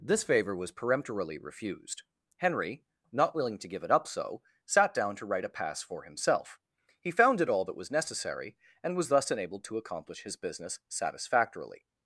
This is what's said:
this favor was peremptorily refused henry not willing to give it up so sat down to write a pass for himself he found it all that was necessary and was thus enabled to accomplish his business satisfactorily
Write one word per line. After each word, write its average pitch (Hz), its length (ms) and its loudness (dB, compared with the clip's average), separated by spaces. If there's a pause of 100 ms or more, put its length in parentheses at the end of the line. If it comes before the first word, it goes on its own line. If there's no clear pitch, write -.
this 190 200 2
favor 104 320 4
was 90 160 -4
peremptorily 113 680 -2
refused - 640 -8 (360)
henry 131 480 0 (260)
not 143 240 2
willing 120 240 -2
to - 80 -12
give 85 160 -6
it 85 80 0
up 151 160 4
so - 340 -6 (240)
sat 202 300 4
down 101 220 2
to 110 100 -10
write 95 180 0
a 85 40 -8
pass 78 340 -6
for 78 200 -10
himself - 560 0 (400)
he 175 120 -4
found 233 280 6
it 160 100 4
all 95 160 4
that 90 100 -8
was 90 160 -10
necessary 82 680 -4 (240)
and 180 160 -2
was 160 120 0
thus 139 200 4
enabled 98 360 -4
to 110 120 -6
accomplish 87 460 -8
his 95 140 -10
business 85 420 -8 (100)
satisfactorily 82 960 -2 (200)